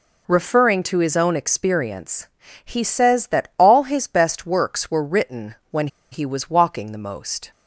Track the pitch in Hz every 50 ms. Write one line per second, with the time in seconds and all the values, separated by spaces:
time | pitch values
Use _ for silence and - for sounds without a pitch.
0 | _ _ _ _ _ - 175 175 - - - 240 247 233 202 185 175 - 196 180
1 | 170 160 - 170 170 175 170 147 - - - - - 185 180 165 131 110 98 95
2 | 87 - - - - _ _ _ _ - - - _ - - 240 226 - - -
3 | 247 247 247 247 - _ - 143 - - _ - 180 196 233 277 277 262 285 277
4 | - - - 175 165 160 - - - 170 180 185 139 - - - - - 160 160
5 | 151 143 165 208 - _ 127 120 107 107 110 _ _ _ - 156 151 143 _ _
6 | _ _ - - 147 131 135 135 - - 156 175 170 165 - - 104 107 107 107
7 | 104 101 98 - - - - - - - _ _ _